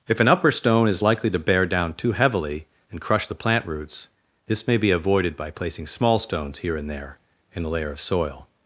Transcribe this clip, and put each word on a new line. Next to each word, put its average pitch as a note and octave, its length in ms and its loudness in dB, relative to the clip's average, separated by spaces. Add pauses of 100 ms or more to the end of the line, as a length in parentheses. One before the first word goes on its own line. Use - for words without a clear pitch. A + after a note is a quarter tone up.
If A2+ 120 0
an A2+ 80 6
upper D#3+ 240 6
stone A2+ 360 4
is G2 160 0
likely A2 300 2
to F#2 80 0
bear F#2 280 2
down E2+ 280 -2
too A#2+ 180 -2
heavily F2 540 0 (240)
and F2+ 100 -10
crush - 260 0
the - 100 -10
plant A2+ 320 0
roots, D2+ 420 -8 (380)
this A2 200 -2
may A#2+ 100 2
be G#2 140 2
avoided F2+ 440 2
by D2+ 160 -8
placing E2 360 -8
small A#2 320 2
stones D2+ 400 -6
here E2 180 -4
and D2 120 -6
there C#2+ 300 -10 (340)
in E2+ 120 -6
a D#2+ 40 -4
layer D#2 220 -2
of D2 80 -10
soil. D#2 480 -2 (180)